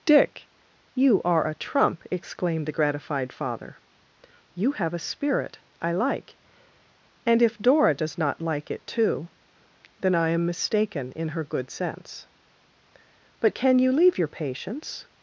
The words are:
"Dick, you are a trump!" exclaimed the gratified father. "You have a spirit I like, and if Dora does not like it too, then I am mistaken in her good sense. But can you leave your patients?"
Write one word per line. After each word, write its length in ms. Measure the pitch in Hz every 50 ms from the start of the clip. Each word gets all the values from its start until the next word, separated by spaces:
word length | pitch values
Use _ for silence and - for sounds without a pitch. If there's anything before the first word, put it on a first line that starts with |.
| _
"Dick, 420 | - 294 277 - - _ - - _ _ _ _ _ _ _ _ _ _
you 260 | 254 262 277 226 - -
are 240 | 180 170 165 -
a 100 | 147 156
trump!" 480 | _ - - - 277 214 131 110 - - -
exclaimed 560 | 190 175 - - - - 180 175 165 160 151
the 40 | 156
gratified 640 | 147 - 151 147 143 143 - - 156 139 131 127 -
father. 440 | - 147 127 117 - - 127 139 - _ _ _ _ _ _ _ _ - _ _ _ _ _ _
"You 160 | 175 196 269 285
have 200 | - 190 165 170
a 60 | 170
spirit 600 | - - - _ 285 294 254 160 127 - - - _ _ _ _
I 100 | - 170
like, 460 | 170 180 233 277 208 - - - - _ _ _ _ _ _ _ _ _ _ _ _ _ _ _ _ _ _
and 160 | 233 233 233
if 180 | 240 220 - -
Dora 340 | 208 247 285 320 254 170 143
does 240 | - 156 160 -
not 240 | - 160 143 - -
like 300 | 165 165 156 151 - -
it 160 | - - _
too, 400 | - - 233 226 190 135 135 165 170 _ _ _ _ _ _ _ _ _ _ - _ _ _
then 140 | - 185 185
I 140 | 170 165 160
am 160 | 165 170 170
mistaken 680 | 170 175 - - - - 208 220 214 - 156 127 127 -
in 160 | - 165 160
her 140 | 143 165 151
good 260 | - - 135 127 -
sense. 580 | - - 185 160 - - - - - - - _ _ _ _ _ _ _ _ _ _ _ _ _ _ - _ _ _ _ _ _ _ _
But 140 | - 214 -
can 240 | - 247 262 262 254
you 120 | 254 262
leave 260 | 262 294 349 359 349
your 100 | - 165 147
patients?" 760 | - - 160 135 127 - - - 226 302 - - - - - _ _ _